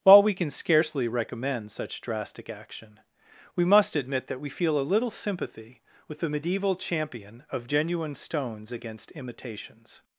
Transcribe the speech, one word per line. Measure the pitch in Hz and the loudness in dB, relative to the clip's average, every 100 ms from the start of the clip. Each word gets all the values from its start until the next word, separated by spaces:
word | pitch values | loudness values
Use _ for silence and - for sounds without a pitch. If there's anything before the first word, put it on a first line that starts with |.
While | 190 202 | 12 10
we | 208 | 10
can | 185 156 | 0 -2
scarcely | - - 156 160 143 120 | -2 2 2 2 -2 -2
recommend | 120 113 117 131 123 107 | -2 -4 -4 -4 -4 -6
such | - 107 - | -6 -6 -6
drastic | - 110 104 - 113 | -4 -4 -4 -8 -12
action, | 104 107 - 110 104 _ _ _ - - | -12 -12 -16 -16 -20 _ _ _ -20 -8
we | - | 0
must | 175 208 202 | 6 6 6
admit | 151 127 135 - | -2 0 -4 -2
that | 131 | -6
we | 147 | -6
feel | - 170 147 | -2 0 0
a | |
little | 139 202 240 | 2 0 0
sympathy | - 208 180 139 - 110 127 _ - - | -4 -4 -2 -6 -8 -16 -20 _ -20 -14
with | 151 | -4
the | 156 | -2
medieval | 151 156 190 196 185 | -2 -2 0 0 -2
champion | - 165 156 117 101 113 - | -2 -2 -2 -6 -12 -18 -6
of | 131 120 | -6 0
genuine | 147 160 175 156 139 | 0 0 -2 -4 -4
stones | - 151 127 107 107 | -2 -2 -2 -6 -8
against | 120 117 110 - | -8 -8 -8 -10
imitations. | 156 127 117 123 107 - 113 113 - _ | -8 -10 -8 -10 -10 -12 -14 -14 -14 _